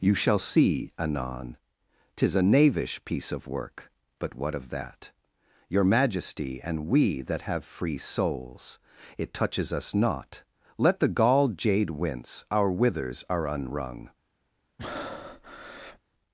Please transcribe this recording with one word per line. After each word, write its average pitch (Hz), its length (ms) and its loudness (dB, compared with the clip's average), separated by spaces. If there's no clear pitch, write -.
You 98 120 6
shall 104 240 2
see 85 580 2
anon. 64 600 -4
'Tis 90 200 2
a 95 60 6
knavish 104 640 4
piece 73 260 -4
of 69 140 -6
work; 65 460 -8
but - 160 -6
what 71 220 -4
of 65 140 -8
that? - 420 -10
Your 95 140 4
Majesty 92 800 2
and 80 240 -4
we 98 340 4
that 80 220 -4
have 85 200 -2
free 80 360 -4
souls, 65 800 -4
it 87 120 -4
touches 95 400 -2
us 76 220 -4
not; 101 480 0
let 135 220 4
the 151 60 4
galled 120 480 4
jade 98 360 2
wince, 73 580 -4
our 104 220 4
withers 80 580 0
are 85 180 0
unwrung." 65 600 -4